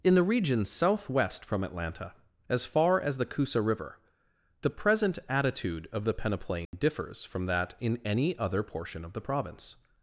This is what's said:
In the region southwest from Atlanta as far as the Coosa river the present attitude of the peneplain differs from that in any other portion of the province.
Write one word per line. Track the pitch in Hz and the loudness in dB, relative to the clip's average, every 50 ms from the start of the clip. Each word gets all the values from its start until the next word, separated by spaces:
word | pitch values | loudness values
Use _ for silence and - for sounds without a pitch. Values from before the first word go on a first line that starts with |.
| - | 6
In | 185 185 | 6 6
the | 180 175 | 6 6
region | 185 226 247 190 143 127 113 104 | 4 2 2 2 2 2 2 2
southwest | - - - 170 180 208 208 - - 127 135 113 92 - - - | 0 0 2 2 2 2 0 -2 -2 0 2 2 2 -2 -8 -4
from | - 110 95 95 | -2 -2 -2 -2
Atlanta | - - 90 85 82 82 - - 90 - - _ _ _ _ _ - | -2 -4 -4 -4 -4 -4 -6 -12 -12 -14 -20 _ _ _ _ _ -2
as | 120 123 - | -2 -2 -2
far | - - 156 160 180 185 185 | 0 2 4 4 4 4 2
as | - 147 135 | 2 -2 -2
the | 131 123 | -2 -4
Coosa | - - - 139 - - 117 | -2 0 -2 -2 2 2 2
river | 104 110 110 - 78 - - - _ _ _ _ _ _ _ _ _ _ _ _ | 2 2 0 0 -4 -12 -12 -18 _ _ _ _ _ _ _ _ _ _ _ _
the | - 143 | -2 -2
present | - - - 208 220 214 214 196 170 - - - | -2 2 4 4 4 4 4 0 0 -2 -4 0
attitude | 131 139 139 131 123 - - 92 82 82 80 - | 0 2 2 2 0 0 -2 -2 -4 -4 -8 -6
of | - 113 107 | -6 -2 0
the | 110 104 | 0 0
peneplain | - - 107 101 92 - - 92 87 85 _ - - | 0 0 0 -2 -2 -2 -4 -4 -4 -4 _ -4 0
differs | 139 151 - - - - - - - | 0 0 0 0 -8 -8 -8 -14 -14
from | - - 92 92 | -8 -4 -4 -2
that | 90 90 90 90 - - - | 0 0 0 0 -4 -6 -4
in | - 113 113 - | -2 -2 -2 -2
any | - 104 104 117 139 175 170 | -2 -2 0 0 0 0 -2
other | - 113 92 90 98 | -2 -2 0 0 -2
portion | 104 - - 82 85 - - 82 | -2 -2 -6 -8 -8 -8 -10 -10
of | 82 85 | -12 -8
the | 98 113 | -10 -10
province. | - - 135 139 117 80 82 - - - - _ _ _ _ _ | -6 -4 -4 -4 -4 -6 -10 -14 -14 -16 -16 _ _ _ _ _